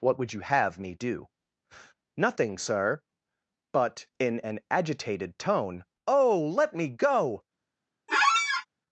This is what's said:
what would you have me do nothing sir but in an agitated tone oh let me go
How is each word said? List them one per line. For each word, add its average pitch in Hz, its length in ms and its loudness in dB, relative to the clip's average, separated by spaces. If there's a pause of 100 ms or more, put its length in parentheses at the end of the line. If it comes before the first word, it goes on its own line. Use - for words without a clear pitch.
what 131 160 2
would 123 160 -4
you 107 60 -8
have 95 400 0
me 92 160 -10
do 95 340 -6 (880)
nothing 143 420 0
sir 107 440 0 (720)
but 123 320 0 (140)
in 120 220 0
an 107 180 -6 (100)
agitated 120 680 -2
tone 101 480 -2 (200)
oh 247 320 4
let 208 360 0
me 165 140 -2
go 165 560 0 (1500)